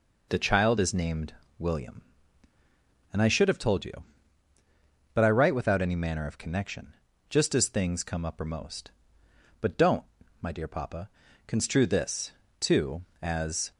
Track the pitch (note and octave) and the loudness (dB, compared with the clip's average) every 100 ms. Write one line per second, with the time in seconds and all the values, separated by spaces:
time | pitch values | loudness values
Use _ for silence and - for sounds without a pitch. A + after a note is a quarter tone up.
0 | _ _ _ F#2 - G2+ A2 A2+ F2+ F#2 | _ _ _ -2 2 4 4 4 2 0
1 | E2 D#2+ D#2 - _ _ E2 D#2 A#1+ - | -2 -4 -6 -12 _ _ -2 -2 -6 -18
2 | _ _ _ _ _ _ _ _ _ _ | _ _ _ _ _ _ _ _ _ _
3 | _ G2 A2+ - G3 - A#2+ F#2+ - - | _ 2 2 4 2 2 0 0 -2 -14
4 | - _ _ _ _ _ _ _ _ _ | -18 _ _ _ _ _ _ _ _ _
5 | _ - A2 A2 D3+ C3 - G2 F#2 F2 | _ 2 4 6 4 2 2 2 2 0
6 | E2 D#2 D2+ - D#2+ F2+ G2+ - C#2+ - | -2 -4 -6 -8 -6 -4 -4 -10 -16 -20
7 | _ _ _ - - C3 - G#2 F2+ F2 | _ _ _ 0 2 0 0 0 0 -2
8 | - F2 E2 - D#2 D#2+ - - - _ | -4 -4 -4 -6 -8 -8 -10 -16 -18 _
9 | _ _ _ _ _ _ G#2 - F3 G#2 | _ _ _ _ _ _ -6 2 2 2
10 | - _ - _ E2+ - D#2+ - C#2 E2 | -4 _ -20 _ -8 -6 -8 -8 -8 -10
11 | G2 _ _ _ - A2+ - C#3 A2+ F#2 | -12 _ _ _ -4 -4 0 2 4 2
12 | - - - _ _ _ - D3+ C#2+ D#2+ | 0 -8 -10 _ _ _ 0 2 2 -8
13 | - _ E2+ E2 D#2+ D#2+ - | -12 _ -4 -2 -2 -4 -8